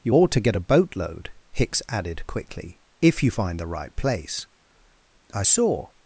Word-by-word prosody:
"You 120 Hz, +3 st, +2 dB
ought 170 Hz, +5 st, +7 dB
to 130 Hz, -, +2 dB
get 110 Hz, 0 st, +1 dB
a 100 Hz, -, -2 dB
boatload," 90 Hz, -, 0 dB, 0.2 s
Hicks -, -, -1 dB
added 85 Hz, -2 st, -6 dB
quickly, -, -, -11 dB, 0.2 s
"if 165 Hz, 0 st, +5 dB
you 130 Hz, -5 st, +3 dB
find 90 Hz, -7 st, -4 dB
the 85 Hz, -, -8 dB
right 80 Hz, -3 st, -10 dB
place." -, -, -4 dB, 0.9 s
"I 100 Hz, -, -3 dB
saw 230 Hz, -, +4 dB
100 Hz, 170 wpm, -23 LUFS, -, 0.9 s, ought